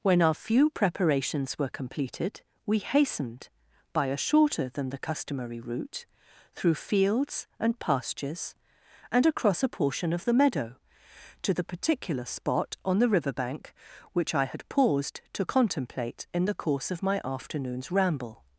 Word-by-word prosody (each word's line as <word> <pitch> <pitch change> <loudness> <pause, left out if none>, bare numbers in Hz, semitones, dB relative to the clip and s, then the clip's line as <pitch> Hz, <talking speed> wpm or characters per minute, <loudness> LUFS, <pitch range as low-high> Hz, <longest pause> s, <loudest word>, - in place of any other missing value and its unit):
When 180 -4 +6
our 160 -1 +6
few 250 - +4
preparations 155 - +1
were 140 -3 0
completed, 135 - -5 0.2
we 215 +1 +2
hastened, 150 - 0 0.4
by 140 - +2
a 135 +1 -1
shorter 300 - +4
than 130 +1 -4
the 135 - -6
customary 130 -5 -5
route, 120 +1 -6 0.5
through 170 - +3
fields 205 - +1
and 230 +1 +1
pastures, 140 - -2 0.6
and 250 +4 +5
across 225 - +3
a 265 - +4
portion 165 - -1
of 175 +2 -3
the 240 - +2
meadow, 240 - +3 0.7
to - - +2
the 180 0 -1
particular 175 - -2
spot 125 - -2
on 190 +2 +2
the 245 0 +5
river 160 - +2
bank 130 +3 -5 0.4
which 175 -2 0
I 135 -2 +3
had - - -10
paused 220 - +2
to 195 - 0
contemplate 140 - -1
in 175 +1 +1
the 205 - 0
course 145 -4 -2
of 180 -2 -4
my 195 +1 +1
afternoon's 130 0 -5
ramble. 145 - 0
165 Hz, 150 wpm, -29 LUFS, 135-205 Hz, 0.7 s, When